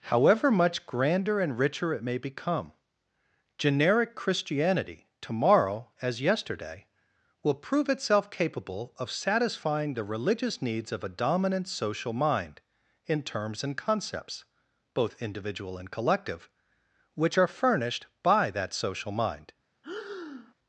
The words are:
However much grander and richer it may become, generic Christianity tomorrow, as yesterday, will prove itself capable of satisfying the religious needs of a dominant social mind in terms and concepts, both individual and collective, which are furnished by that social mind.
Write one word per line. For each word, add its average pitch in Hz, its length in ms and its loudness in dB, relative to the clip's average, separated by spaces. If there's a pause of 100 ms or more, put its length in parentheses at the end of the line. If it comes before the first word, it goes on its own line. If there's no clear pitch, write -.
However 190 460 6
much 175 340 2
grander 180 540 0
and 151 180 0
richer 147 360 0
it 110 100 -4
may 123 140 -2
become, 135 560 -4 (840)
generic 170 580 2
Christianity 151 880 -2 (160)
tomorrow, 117 720 4 (100)
as 123 180 -2
yesterday, 98 680 -2 (560)
will 147 100 2
prove 277 340 0
itself 208 440 2
capable 117 680 -4
of 123 140 -6
satisfying 156 840 -2
the 117 100 -4
religious 135 580 -2
needs 113 300 -2
of 104 120 -6
a 101 60 -6
dominant 185 580 0
social 110 460 -4
mind 113 480 0 (440)
in 151 160 0
terms 107 420 -6
and 139 140 -4
concepts, - 680 -4 (500)
both 117 280 -2
individual 98 560 -6
and 92 140 -12
collective, 131 580 -2 (640)
which 160 240 0
are 185 100 6
furnished 156 600 0 (160)
by 180 280 4
that 95 220 -2
social 101 380 -4
mind. 95 420 -2 (1160)